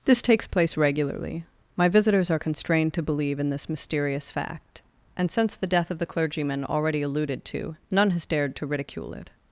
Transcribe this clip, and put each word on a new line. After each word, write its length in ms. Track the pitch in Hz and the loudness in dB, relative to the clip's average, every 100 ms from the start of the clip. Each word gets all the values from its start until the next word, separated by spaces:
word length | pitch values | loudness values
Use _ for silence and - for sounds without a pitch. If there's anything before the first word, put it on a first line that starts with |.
"This 180 | - 247 | 6 4
takes 240 | - 226 - | 6 2 2
place 300 | 190 165 - | 0 2 2
regularly. 640 | 147 143 143 - - 165 165 _ _ - | 2 2 -2 -4 -6 -8 -12 _ _ 2
My 100 | 175 | 4
visitors 440 | 208 214 202 175 | 6 6 4 2
are 80 | 160 | 0
constrained 560 | - 151 - 160 160 | 0 -4 0 2 2
to 80 | 165 | 0
believe 360 | 156 147 143 143 | -2 -2 -2 0
in 120 | 143 | -2
this 180 | 143 - | -2 -4
mysterious 640 | 156 - 147 143 139 - | -6 -2 -2 0 -2 -4
fact, 540 | 147 - 156 _ - _ _ _ - | -6 -6 -10 _ -20 _ _ _ -2
and 160 | 180 | 0
since 240 | - 220 - | 2 0 -2
the 120 | 196 | 0
death 220 | 180 170 | 0 0
of 80 | 165 | -4
the 80 | 170 | -4
clergyman 580 | - 160 156 143 139 | -2 -2 -2 -4 -4
already 380 | 139 151 156 151 | -2 -2 0 0
alluded 420 | 143 143 151 131 - | -2 -2 -2 -4 -6
to, 300 | - - 156 _ | -6 -6 -10 _
none 220 | 190 208 | 2 2
has 140 | 175 - | 0 -2
dared 300 | 151 143 - | -2 -2 -4
to 80 | 143 | -4
ridicule 460 | 143 143 - 64 | -4 -6 -8 -10
it." 180 | - - _ _ | -12 -16 _ _